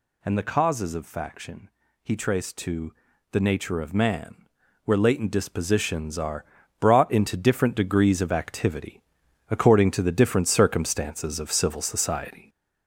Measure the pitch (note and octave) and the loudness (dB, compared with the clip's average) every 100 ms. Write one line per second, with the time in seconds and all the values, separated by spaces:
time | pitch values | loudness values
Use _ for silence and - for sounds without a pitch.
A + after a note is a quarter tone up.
0 | _ _ G2 G2+ - - E3 C3 F2+ E2 | _ _ -4 -2 0 0 0 0 -6 -6
1 | - - D2+ - - E2+ - _ _ _ | -10 -10 -10 -12 -18 -18 -20 _ _ _
2 | - A2 - F#2+ - - - E2 D#2+ _ | -8 -6 -2 -4 -4 -10 -6 -6 -8 _
3 | _ _ _ G#2 G2 G2 - E2+ D#2 G2 | _ _ _ 0 2 0 -2 -6 -4 0
4 | A2+ E2+ - - _ _ _ _ - G2+ | 0 -2 -10 -20 _ _ _ _ 0 2
5 | A2 C3 G#2+ G2 - - F2 G#2 - E2 | 4 2 -2 -2 -4 -8 0 0 0 -4
6 | D#2 D#2+ D2+ D2+ - _ _ _ G#2+ A#2+ | -6 -6 -6 -8 -14 _ _ _ 4 6
7 | D3+ A2+ G2+ F#2+ B2 B2 B2 A2+ F#2 G2+ | 4 2 0 2 0 2 0 0 0 4
8 | G2+ F#2 F2 E2 - - G2+ D2+ - - | 4 2 0 -4 -6 -4 -4 -4 -12 -18
9 | _ _ _ _ _ - A#2+ G#2+ G2 - | _ _ _ _ _ 4 6 8 6 2
10 | F2+ E2+ - G2 F2 - G2 F2 D#2+ - | -2 2 2 2 0 4 4 2 -4 -4
11 | D2 - D#2 D#2 D2+ - E2+ D2+ - - | -6 -8 -8 -8 -4 -2 -2 -4 -6 -4
12 | - D2 C2+ - _ _ _ _ | -4 -4 -8 -18 _ _ _ _